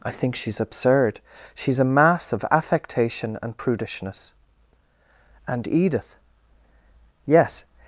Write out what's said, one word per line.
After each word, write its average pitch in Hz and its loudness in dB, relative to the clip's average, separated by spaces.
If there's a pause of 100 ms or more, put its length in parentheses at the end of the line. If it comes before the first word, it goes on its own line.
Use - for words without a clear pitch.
I 113 -6
think 123 -4
she's - -4
absurd; 127 2 (340)
she's 131 0
a 131 4
mass 139 4
of 107 -6
affectation 120 0
and 117 -10
prudishness. - -6 (1120)
And 123 -4
Edith!' 160 -2 (1080)
'Yes?' 151 2 (220)